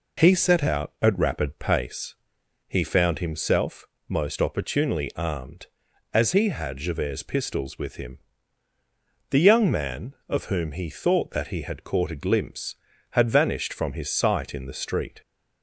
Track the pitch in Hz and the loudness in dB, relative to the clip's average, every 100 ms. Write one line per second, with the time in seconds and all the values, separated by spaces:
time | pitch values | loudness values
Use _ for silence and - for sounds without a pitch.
0 | _ - 170 190 - 175 104 73 76 _ | _ 4 4 6 2 2 2 -2 -4 _
1 | 113 90 73 69 71 - - 80 62 - | 2 4 0 2 -2 -2 0 0 0 -10
2 | - _ _ _ _ _ _ 95 82 92 | -14 _ _ _ _ _ _ -2 2 4
3 | 87 80 82 78 - 87 73 - - _ | 4 2 -4 -4 2 2 2 -6 -20 _
4 | _ 87 73 - 76 - - 143 151 85 | _ -2 -2 0 -2 -2 -2 -2 0 0
5 | 73 - 85 73 65 80 - _ _ _ | -4 -4 -2 -4 -8 -16 -20 _ _ _
6 | _ 110 117 196 220 113 73 67 82 80 | _ 0 2 2 0 -2 -6 -4 -4 -2
7 | 73 67 - 135 - 80 67 - 69 - | -2 -4 -4 -4 -2 -4 -4 -6 -8 -6
8 | 65 64 _ _ _ _ _ _ _ _ | -12 -12 _ _ _ _ _ _ _ _
9 | _ _ _ 135 180 233 202 90 69 64 | _ _ _ 6 6 6 4 2 -2 -6
10 | 110 - - 92 - 95 80 71 82 - | -10 -14 -4 -4 0 -2 -2 -4 -6 -2
11 | 175 180 - - 73 87 73 76 - 95 | 0 2 0 -4 -4 -6 -6 -10 -2 0
12 | 80 76 87 110 78 - - - _ _ | 0 -2 0 0 0 -10 -12 -14 _ _
13 | _ - 117 131 151 67 - - 76 69 | _ 0 4 4 2 -2 -6 -4 -4 -4
14 | 73 - 113 92 65 69 65 - - 90 | -4 0 0 0 -2 -8 -8 -10 -4 -2
15 | 71 - _ _ _ _ | -4 -10 _ _ _ _